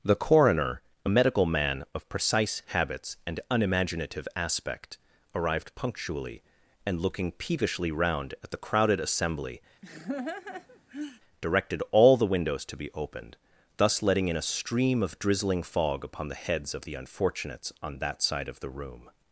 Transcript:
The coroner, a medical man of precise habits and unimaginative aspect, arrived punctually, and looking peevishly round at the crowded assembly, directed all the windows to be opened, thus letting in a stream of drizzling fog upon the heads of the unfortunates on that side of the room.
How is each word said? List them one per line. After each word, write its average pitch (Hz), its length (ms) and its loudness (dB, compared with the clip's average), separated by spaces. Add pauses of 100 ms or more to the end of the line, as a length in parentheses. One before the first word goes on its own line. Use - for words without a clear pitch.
The 101 120 6
coroner, 82 640 4 (240)
a 98 40 2
medical 101 360 4
man 73 400 0 (100)
of - 140 -8
precise - 600 -2
habits 73 500 -2 (100)
and 85 220 -4
unimaginative 92 840 0
aspect, - 640 -6 (380)
arrived 82 400 -2
punctually, 69 680 -6 (440)
and 90 160 -2
looking 92 300 -2
peevishly 98 600 -2
round 76 500 0
at - 80 -18
the - 80 -6
crowded 107 440 2
assembly, 73 580 -2 (1800)
directed 85 500 -2
all 123 260 10
the 113 140 2
windows 76 360 0
to - 100 -12
be 71 160 -10
opened, 62 440 -10 (400)
thus - 260 2
letting 95 260 4
in 82 80 0
a 78 60 -2
stream 123 600 0
of 92 160 -4
drizzling 98 460 0
fog 73 400 0
upon 73 240 -8
the 67 80 -8
heads 78 400 -4
of 69 60 -8
the 76 120 -10
unfortunates 67 760 -6 (100)
on 71 160 -8
that 71 240 -4
side 71 240 -2
of 65 140 -14
the 69 100 -8
room. 65 400 -12 (200)